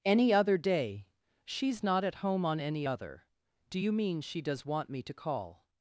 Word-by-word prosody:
"Any 220 +3 +7
other 200 -1 +6
day? 125 - -1 0.4
She's 265 -5 -2
not 190 -1 +3
at 190 -3 -1
home 190 -2 0
on 155 -1 +1
any 150 0 -2
other. 130 -2 -5 0.4
Do 185 - -3
you 210 +3 +1
mean 195 -7 0
she 170 +4 -6
does 140 -3 -4
want 150 0 -3
me 130 -2 -7
to 145 - -10
call?" 100 - -6
165 Hz, 195 wpm, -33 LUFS, 145-195 Hz, 0.4 s, Any